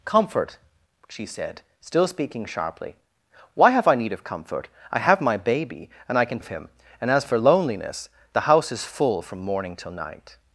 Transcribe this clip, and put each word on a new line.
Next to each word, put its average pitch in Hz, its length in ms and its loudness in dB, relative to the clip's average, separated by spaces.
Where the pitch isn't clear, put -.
Comfort!" - 520 0
she 107 180 -12
said, 82 340 -10
still 175 280 2
speaking 139 380 -8
sharply. - 520 -8
"Why 175 160 8
have 254 180 4
I 160 60 6
need 113 180 -2
of 95 120 -8
comfort? - 440 -8
I - 60 -2
have 180 240 4
my 117 160 2
baby, 117 540 -4
and 123 80 0
I 120 80 4
can 120 140 -8
of - 100 -12
him; 80 220 -10
and 120 100 -2
as 135 140 2
for 120 120 0
loneliness, 127 720 2
the - 160 0
house 151 240 4
is 120 140 -8
full 113 360 0
from 92 180 -12
morning 95 360 -4
till 87 160 -14
night. 82 460 -12